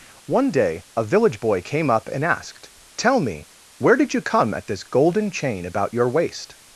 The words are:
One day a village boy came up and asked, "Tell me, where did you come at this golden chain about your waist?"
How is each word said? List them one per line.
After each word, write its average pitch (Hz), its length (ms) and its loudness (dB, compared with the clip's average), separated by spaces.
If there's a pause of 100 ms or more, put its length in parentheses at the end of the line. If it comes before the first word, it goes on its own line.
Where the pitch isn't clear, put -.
(240)
One 240 240 2
day 101 360 0 (120)
a 120 60 0
village 170 360 2
boy 104 220 0
came 147 300 -2
up 113 200 0
and 139 140 -4
asked, - 460 -4 (260)
"Tell 254 220 2
me, 90 280 -4 (300)
where 185 200 4
did 269 180 0
you 240 60 -2
come 147 300 0
at 78 140 -6
this 98 180 -8
golden 175 460 2
chain 113 340 -6
about 95 300 -4
your 120 160 2
waist?" - 480 -4 (180)